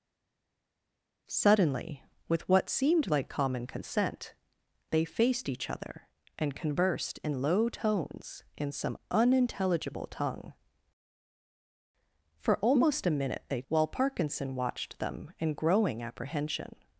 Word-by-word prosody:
Suddenly, 165 -8 +3 0.2
with 165 +2 -1
what 190 0 +5
seemed 300 - +3
like 145 -4 +1
common 130 -3 -1
consent, - - -3 0.6
they 160 0 +3
faced 240 +9 +1
each 130 -1 -3
other, - - -9 0.3
and 145 -3 -2
conversed 175 +4 0
in 145 -4 -2
low 185 - +3
tones 215 -7 -3
in 145 -1 -3
some - - -4
unintelligible 230 -7 +2
tongue. - - -5 1.8
For 80 - +2
almost 250 - +3
a 150 -5 +2
minute 135 -2 -3
they 130 -3 -2
while 155 0 +3
Parkinson 155 - -1
watched 125 -1 -4
them - - -6
in 160 -1 0
growing 165 - +2
apprehension. 145 +6 -5
160 Hz, 115 wpm, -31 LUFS, 140-215 Hz, 1.8 s, what